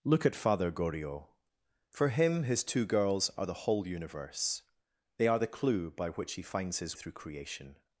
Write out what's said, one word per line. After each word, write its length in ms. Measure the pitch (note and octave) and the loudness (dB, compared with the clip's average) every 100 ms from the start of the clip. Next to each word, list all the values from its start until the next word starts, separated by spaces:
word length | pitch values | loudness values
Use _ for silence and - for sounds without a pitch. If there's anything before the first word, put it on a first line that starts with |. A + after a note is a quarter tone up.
Look 220 | C#3 D#3 | 4 4
at 100 | C#3 | 4
Father 360 | - A2+ G2 F2+ | 2 2 4 2
Goriot. 560 | E2 E2+ D#2 D2 C#2+ C#2+ _ _ _ _ _ _ | 0 -2 -2 -6 -8 -12 _ _ _ _ _ _
For 180 | - C#3+ | 0 0
him, 320 | A#2+ E3 E3+ | 4 2 2
his 220 | B2+ A#2+ | 0 0
two 240 | - B2+ A2 | 0 0 2
girls 420 | G#2+ G2+ G2 - - | 4 4 2 0 -2
are 80 | |
the 80 | F2+ | -4
whole 340 | F2 - G#2 F#2 | -2 0 0 0
universe; 760 | F2 E2 D#2 C#2 - - - _ _ _ _ _ - | -6 -6 -8 -8 -4 -4 -4 _ _ _ _ _ 2
they 100 | A2+ | 4
are 100 | A2+ | 4
the 100 | A2+ | 0
clue 440 | - C3+ G#2 E2 | 0 2 2 0
by 180 | - F2 | -4 -4
which 260 | E2+ - | -4 -6
he 80 | - | -8
finds 380 | - G2 F#2 F2 | -6 -4 -4 -4
his 180 | E2+ | -6
through 220 | - E2+ | -8 -12
creation. 680 | - D#2+ D2 C#2+ - C#2 C#2 _ _ | -10 -10 -10 -10 -10 -12 -18 _ _